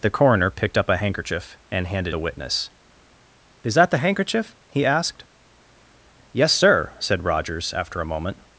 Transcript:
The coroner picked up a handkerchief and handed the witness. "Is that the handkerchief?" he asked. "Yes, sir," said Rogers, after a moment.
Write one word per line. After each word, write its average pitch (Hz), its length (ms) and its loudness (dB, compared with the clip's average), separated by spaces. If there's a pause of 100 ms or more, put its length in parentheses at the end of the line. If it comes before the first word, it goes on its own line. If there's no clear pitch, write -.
The 107 80 2
coroner 101 420 4
picked - 260 -2
up 101 120 0
a 92 80 2
handkerchief 90 640 -6 (140)
and 92 160 -2
handed 87 280 -4
the 80 80 -4
witness. 76 520 -6 (920)
"Is 110 120 -4
that 170 160 4
the 147 80 0
handkerchief?" 196 560 -2 (140)
he 135 180 -2
asked. 151 380 -2 (1080)
"Yes, 143 200 2
sir," 170 460 4
said 90 260 -2
Rogers, 82 480 -2
after 87 280 -6
a 80 40 -4
moment. 80 340 -6 (200)